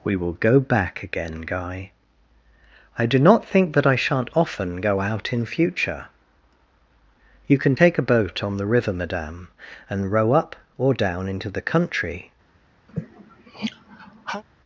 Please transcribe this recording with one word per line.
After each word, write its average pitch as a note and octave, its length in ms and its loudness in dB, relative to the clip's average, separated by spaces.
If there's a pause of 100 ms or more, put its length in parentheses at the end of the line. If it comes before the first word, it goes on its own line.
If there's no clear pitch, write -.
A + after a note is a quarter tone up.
"We G2+ 120 0
will F2 180 -2
go A#2 260 4
back A#2 440 0
again, E2 380 -8
Guy; F2+ 500 -8 (1040)
I A#2 80 0
do B2 140 2
not G3 260 6
think F#3 280 2
that C#3 120 2
I C3+ 100 4
shan't B2+ 400 -2
often F#2 460 -2
go G2 200 0
out G#2 320 -4
in A#2+ 120 -2
future." A2 640 -4 (1400)
"You C#3 120 4
can C#3 160 2
take E3+ 260 4
a D3+ 40 0
boat A#2 420 2
on G2+ 140 -2
the G2+ 80 -2
river, A2+ 260 2
madame, F2 560 -6 (420)
and G2 220 -2
row A2 220 2
up E3 220 0 (220)
or C3 160 2
down F#2+ 340 -2
into F#2+ 220 -6
the F#2+ 120 -8
country. - 680 -4 (2250)